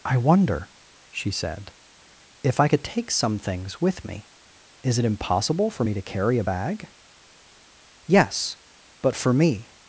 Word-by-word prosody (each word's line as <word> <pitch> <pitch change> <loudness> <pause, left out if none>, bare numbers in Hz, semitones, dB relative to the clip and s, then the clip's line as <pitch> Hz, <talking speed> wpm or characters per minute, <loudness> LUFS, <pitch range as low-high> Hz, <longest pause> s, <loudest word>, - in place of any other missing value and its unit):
"I 130 - +1
wonder," 165 +9 +3 0.4
she - - -4
said, - - -5 0.7
"if 135 -1 0
I 145 - +7
could 150 -1 +2
take 235 +1 -5
some 110 -3 +2
things 95 - -7
with 180 -7 0
me. 105 -1 -12 0.5
Is 125 -2 +1
it 120 - +2
impossible 110 - 0
for 170 - -4
me 110 -3 +1
to 100 - -6
carry 115 +5 0
a 110 - -1
bag?" 170 - -4 1.2
"Yes, - - +4 0.4
but - - +2
for 125 - +1
me." 130 - +2
125 Hz, 150 wpm, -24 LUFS, 105-160 Hz, 1.2 s, I